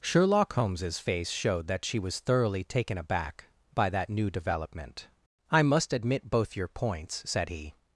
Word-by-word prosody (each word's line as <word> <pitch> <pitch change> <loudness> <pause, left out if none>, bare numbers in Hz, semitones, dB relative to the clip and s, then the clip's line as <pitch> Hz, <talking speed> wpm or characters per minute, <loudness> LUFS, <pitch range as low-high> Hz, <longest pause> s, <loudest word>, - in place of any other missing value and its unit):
Sherlock 195 +4 +5
Holmes's 95 -8 -1
face 85 0 -2
showed 85 -3 -1
that 95 -1 -3
she 115 - -1
was 95 -3 -4
thoroughly 115 -7 +2
taken 115 -1 -2
aback 85 -2 -4 0.3
by - - +3
that - - -2
new 105 -1 -1
development. 80 -8 -6 0.4
"I 160 0 +8
must 150 +1 +4
admit 130 +2 -1
both 115 -4 +1
your 95 -3 -3
points," 90 -8 -5
said 85 - -1
he. 75 -3 -10
100 Hz, 165 wpm, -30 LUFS, 85-125 Hz, 0.4 s, I